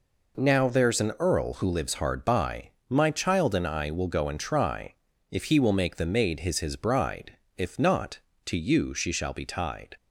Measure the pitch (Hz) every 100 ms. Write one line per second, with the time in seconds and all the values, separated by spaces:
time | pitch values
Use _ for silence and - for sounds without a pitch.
0 | _ _ _ - 135 135 131 127 123 110
1 | 110 - 180 110 62 - 95 85 69 -
2 | 71 65 - 117 65 60 - _ _ 131
3 | 156 - - 190 143 95 85 78 73 80
4 | 92 82 73 76 - 151 92 53 50 _
5 | _ _ _ 104 - 156 117 98 87 -
6 | 82 110 101 78 90 80 78 69 107 131
7 | 69 50 - _ _ - 90 - 165 175
8 | - - _ _ - 90 87 156 65 67
9 | 87 80 71 - 69 - 82 53 50 -
10 | _